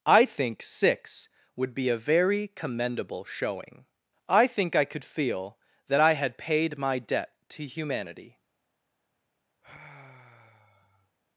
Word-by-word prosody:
I 230 - +9
think 130 - -4
six - - +1 0.3
would 130 -1 -3
be 130 -1 -1
a 120 - +1
very 180 - +2
commendable 120 -9 -5
showing. - - -6 0.5
I 240 - +7
think 200 -9 -2
I 145 - +5
could 150 - -9
feel 110 -8 -4 0.3
that 140 +2 +3
I 160 +1 +8
had 135 -5 -2
paid 155 -1 0
my 135 -2 -1
debt 120 - -3 0.2
to 150 - -9
humanity. 145 +1 -7
145 Hz, 115 wpm, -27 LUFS, 125-160 Hz, 0.5 s, I